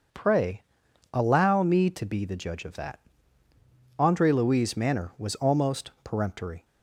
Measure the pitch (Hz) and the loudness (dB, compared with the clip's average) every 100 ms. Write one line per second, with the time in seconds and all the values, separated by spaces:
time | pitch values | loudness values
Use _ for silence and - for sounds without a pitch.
0 | _ - 202 185 90 98 _ _ _ _ | _ -4 2 2 0 -6 _ _ _ _
1 | _ 127 117 143 190 196 180 180 185 185 | _ 0 2 4 4 2 2 2 2 -2
2 | 104 107 98 92 87 85 90 - 76 - | -6 -4 -4 -6 -8 -8 -10 -10 -10 -12
3 | _ _ _ _ _ _ _ _ _ - | _ _ _ _ _ _ _ _ _ 0
4 | 151 175 160 139 120 131 113 - 120 127 | 2 4 4 4 2 2 0 -2 -2 -2
5 | 87 - 107 - 135 147 139 131 - _ | -4 -8 -8 0 2 2 0 -4 -12 _
6 | - 107 104 - 90 85 _ _ | -6 -2 -2 -4 -10 -10 _ _